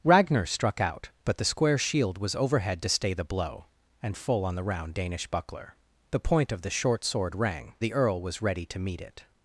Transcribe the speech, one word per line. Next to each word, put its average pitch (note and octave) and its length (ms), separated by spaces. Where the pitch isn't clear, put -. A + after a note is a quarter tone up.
Ragnar E3 440
struck - 340
out, - 280
but A2 120
the A2 80
square D3+ 320
shield A2+ 400
was G2 160
overhead G#2+ 480
to - 80
stay - 240
the F2+ 100
blow, F#2 420
and G2+ 160
full A2+ 260
on F#2 120
the F2+ 80
round E2 300
Danish F2 340
buckler - 480
the C3+ 100
point D#3 320
of F#2+ 100
the F#2+ 80
short A#2 360
sword F#2 280
rang, G2+ 480
the A2+ 120
earl A2+ 280
was F2 200
ready F#2 240
to - 140
meet F#2 220
it. - 240